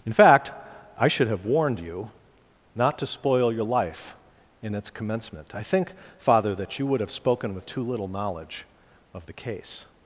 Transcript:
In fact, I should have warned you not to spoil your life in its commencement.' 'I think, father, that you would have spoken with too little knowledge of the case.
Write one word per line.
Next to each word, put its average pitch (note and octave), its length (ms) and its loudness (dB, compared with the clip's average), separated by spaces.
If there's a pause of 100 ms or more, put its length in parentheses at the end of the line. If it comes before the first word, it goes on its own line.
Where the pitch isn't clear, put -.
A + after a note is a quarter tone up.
In A2 80 -4
fact, D#3 380 8 (460)
I B2 100 2
should C#3+ 200 2
have G2 180 -4
warned C3 340 0
you E2+ 320 -10 (640)
not B2+ 240 2
to C#3 80 -4
spoil B2+ 460 0
your A2+ 120 -2
life A2 500 -4 (460)
in G#2 140 -6
its G#2 140 -8
commencement.' G#2+ 680 -10
'I G#2 80 -8
think, F#3 300 -2 (240)
father, G#2+ 380 2
that F#2+ 240 -8
you C#3 80 -4
would C3+ 120 0
have G2+ 120 -4
spoken B2 420 -2
with F#2 120 -12
too - 180 -8
little A2+ 240 -6
knowledge F#2+ 580 -8 (480)
of F2+ 120 -16
the - 80 -18
case. - 520 -12 (200)